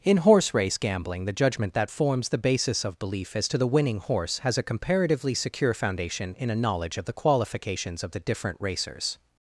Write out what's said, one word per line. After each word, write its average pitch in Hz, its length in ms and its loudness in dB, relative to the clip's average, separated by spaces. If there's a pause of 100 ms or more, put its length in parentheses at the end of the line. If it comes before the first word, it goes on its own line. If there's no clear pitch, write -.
In 196 140 6
horse 185 340 8
race 98 280 0
gambling 92 460 -4
the 101 80 -2
judgment 120 420 0
that 107 160 0
forms 135 400 0
the 135 80 0
basis 127 480 0
of 95 120 -6
belief 98 380 -6
as 107 140 -2
to 135 80 0
the 127 80 4
winning 123 320 2
horse 95 400 -2
has 127 180 -2
a 123 60 0
comparatively 156 720 0
secure 120 400 0
foundation 92 640 -4
in 127 120 -2
a 107 60 0
knowledge 95 400 -2
of 95 80 -6
the - 80 -6
qualifications 104 880 0
of 92 100 -8
the 101 80 -6
different 101 420 -4
racers. - 560 -6 (260)